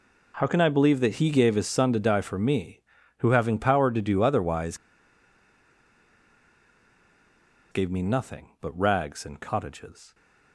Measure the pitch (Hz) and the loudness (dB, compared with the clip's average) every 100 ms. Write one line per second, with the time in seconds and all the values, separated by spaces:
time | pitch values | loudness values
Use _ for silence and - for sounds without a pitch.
0 | _ _ _ - 139 175 165 143 147 139 | _ _ _ -4 0 2 2 4 4 4
1 | 123 - 156 143 117 104 - - 131 113 | 0 0 2 4 4 2 -2 0 0 2
2 | 110 101 - 92 113 139 82 - _ _ | 2 0 -2 -2 -2 -2 -4 -18 _ _
3 | _ _ 117 123 113 110 131 139 135 113 | _ _ 2 2 2 0 2 2 2 0
4 | 101 98 120 143 85 82 82 - _ _ | 0 2 2 2 -2 -4 -6 -10 _ _
5 | _ _ _ _ _ _ _ _ _ _ | _ _ _ _ _ _ _ _ _ _
6 | _ _ _ _ _ _ _ _ _ _ | _ _ _ _ _ _ _ _ _ _
7 | _ _ _ _ _ _ _ - 92 92 | _ _ _ _ _ _ _ -4 -2 -2
8 | 92 131 - - - _ 82 85 101 98 | -2 -4 -6 -18 -20 _ -12 -2 0 0
9 | 76 - 78 71 - 107 69 - 95 - | -4 -12 -16 -16 -8 -6 -8 -16 -20 -20
10 | - _ _ _ _ | -20 _ _ _ _